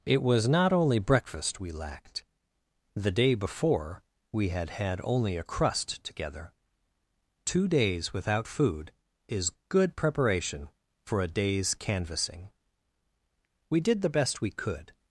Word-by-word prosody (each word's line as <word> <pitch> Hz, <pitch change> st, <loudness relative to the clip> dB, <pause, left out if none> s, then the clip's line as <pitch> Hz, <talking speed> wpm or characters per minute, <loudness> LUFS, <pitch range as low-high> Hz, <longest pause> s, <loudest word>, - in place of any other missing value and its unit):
It 135 Hz, +1 st, +3 dB
was 120 Hz, -2 st, +4 dB
not 180 Hz, +6 st, +5 dB
only 160 Hz, -9 st, +5 dB
breakfast 105 Hz, -, +1 dB
we 90 Hz, -3 st, -8 dB
lacked. 80 Hz, -2 st, -10 dB, 0.7 s
The 105 Hz, 0 st, 0 dB
day 125 Hz, +7 st, +4 dB
before 100 Hz, -4 st, -1 dB, 0.3 s
we 105 Hz, -4 st, 0 dB
had 85 Hz, -2 st, -4 dB
had 95 Hz, -2 st, -3 dB
only 120 Hz, -8 st, 0 dB
a 85 Hz, -, -6 dB
crust -, -, -1 dB
together. -, -, -9 dB, 0.9 s
Two 180 Hz, +3 st, +2 dB
days 100 Hz, -, +2 dB
without 105 Hz, +3 st, -1 dB
food 95 Hz, -, -1 dB, 0.4 s
is 90 Hz, -4 st, -1 dB, 0.2 s
good 190 Hz, -2 st, +3 dB
preparation 100 Hz, -, 0 dB, 0.4 s
for -, -, -1 dB
a 90 Hz, -, -1 dB
day's 95 Hz, +1 st, +1 dB
canvassing. 90 Hz, -1 st, -3 dB, 1.2 s
We 160 Hz, -, +3 dB
did 215 Hz, +5 st, +2 dB
the 180 Hz, -, +2 dB
best 150 Hz, -4 st, +1 dB
we 110 Hz, -, -1 dB
could. -, -, -7 dB
105 Hz, 135 wpm, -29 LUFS, 90-140 Hz, 1.2 s, not